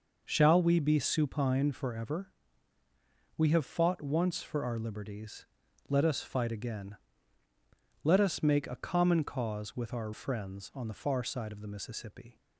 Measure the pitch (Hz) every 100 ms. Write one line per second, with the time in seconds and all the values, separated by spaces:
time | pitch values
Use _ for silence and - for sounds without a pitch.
0 | _ _ - - 151 175 170 170 147 151
1 | - - 147 - 135 131 143 131 131 113
2 | 113 165 196 _ _ _ _ _ _ _
3 | _ _ _ - 156 165 - - 170 180
4 | 143 156 180 - - 147 127 117 110 104
5 | 101 104 107 - - _ _ _ _ 139
6 | 156 143 - 131 117 110 120 107 98 104
7 | _ _ _ _ _ _ _ _ _ _
8 | 147 190 196 - 151 147 - 123 - 175
9 | 175 170 143 135 113 107 107 - 120 123
10 | 110 107 - 117 95 98 - 135 113 107
11 | 147 131 120 131 110 104 104 101 - 110
12 | 107 - 117 _ _